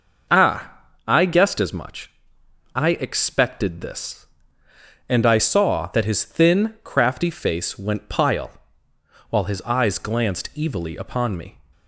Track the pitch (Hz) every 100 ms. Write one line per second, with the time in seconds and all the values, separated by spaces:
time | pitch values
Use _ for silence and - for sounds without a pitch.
0 | _ _ _ 180 156 - - - _ _
1 | - 131 185 165 - - 90 87 - -
2 | - _ _ _ _ _ _ 127 156 175
3 | 131 - - - 123 - 101 85 - -
4 | - - _ _ _ _ _ _ - _
5 | - 123 117 113 - 202 185 85 80 120
6 | 101 104 - - 165 185 220 - - -
7 | 123 - 175 - 92 85 - - 98 104
8 | _ - 147 92 64 - _ _ _ _
9 | _ - _ 110 92 101 - 123 117 92
10 | - 117 113 92 - 151 156 104 82 87
11 | - 127 120 90 - - _ _